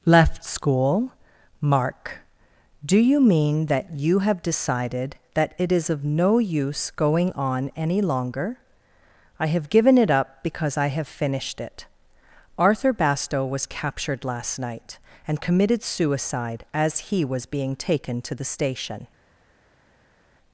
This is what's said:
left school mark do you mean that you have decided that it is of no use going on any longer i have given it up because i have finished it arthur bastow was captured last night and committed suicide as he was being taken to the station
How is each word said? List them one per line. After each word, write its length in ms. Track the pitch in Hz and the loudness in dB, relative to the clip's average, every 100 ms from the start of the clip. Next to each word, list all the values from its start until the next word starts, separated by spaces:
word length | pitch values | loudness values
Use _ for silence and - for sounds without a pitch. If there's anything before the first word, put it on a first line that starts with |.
left 380 | - 165 156 - | 6 6 6 2
school 680 | - - 147 131 131 180 254 _ _ _ _ _ | -8 -4 0 2 2 2 -2 _ _ _ _ _
mark 600 | 147 139 127 - - - _ _ _ _ _ _ | 2 2 0 -6 -16 -16 _ _ _ _ _ _
do 140 | 143 202 | 2 4
you 240 | 240 285 | 6 6
mean 460 | 247 165 147 151 156 | 6 6 4 2 0
that 240 | 135 - | -2 -2
you 280 | 151 151 190 | -4 0 2
have 220 | 196 190 | 2 0
decided 760 | 170 160 - 123 123 123 139 - _ | -2 -4 -2 -2 -2 -4 -6 -10 _
that 180 | - 156 - | -2 -2 -2
it 120 | 180 | 0
is 200 | 180 156 | 2 0
of 120 | 151 | -2
no 360 | 147 151 185 233 | 0 2 4 2
use 500 | 208 156 139 147 - | 2 0 -2 -4 -8
going 420 | - 151 160 180 | -2 0 2 0
on 360 | 131 135 127 139 | -2 -2 -2 -4
any 260 | - 160 190 | -4 -2 0
longer 560 | 190 131 127 123 180 254 _ _ _ _ _ _ _ _ | 0 -2 -2 -4 -6 -8 _ _ _ _ _ _ _ _
i 60 | |
have 240 | 160 170 147 | -2 -2 2
given 300 | 220 233 254 | 4 6 6
it 100 | 202 | 6
up 320 | 135 127 - | 2 0 -6
because 340 | 160 - 151 | -8 -4 -4
i 120 | 147 143 | -2 -2
have 200 | 143 147 | -2 -8
finished 540 | - 143 135 - - | -4 -4 -2 -6 -10
it 240 | 120 - - _ _ _ _ - _ - | -12 -12 -20 _ _ _ _ -20 _ 0
arthur 360 | 185 214 262 | 2 4 0
bastow 520 | 233 156 139 - 143 | 2 0 0 -2 -4
was 220 | 135 135 - | -2 -4 -8
captured 580 | - 143 - - 131 | -6 -6 -6 -6 -4
last 320 | 131 120 117 - | -6 -6 -8 -6
night 400 | 123 113 - - _ - - | -8 -8 -14 -20 _ -14 -6
and 140 | 151 | -4
committed 400 | - 180 202 233 | 2 2 2 0
suicide 840 | - - 156 139 - 131 117 113 - | -2 -2 0 0 -4 -4 -6 -8 -6
as 380 | 156 156 - - | -2 -2 -2 -4
he 120 | 196 | -2
was 220 | 139 131 | 0 -2
being 320 | - 143 135 135 | -4 -4 -4 -4
taken 460 | - 151 - 123 | -2 -2 -2 -6
to 120 | - | -6
the 100 | 123 | -8
station 600 | 135 - 143 127 - 104 120 _ _ _ _ _ _ _ _ _ _ _ _ _ _ | -8 -4 -4 -4 -10 -12 -14 _ _ _ _ _ _ _ _ _ _ _ _ _ _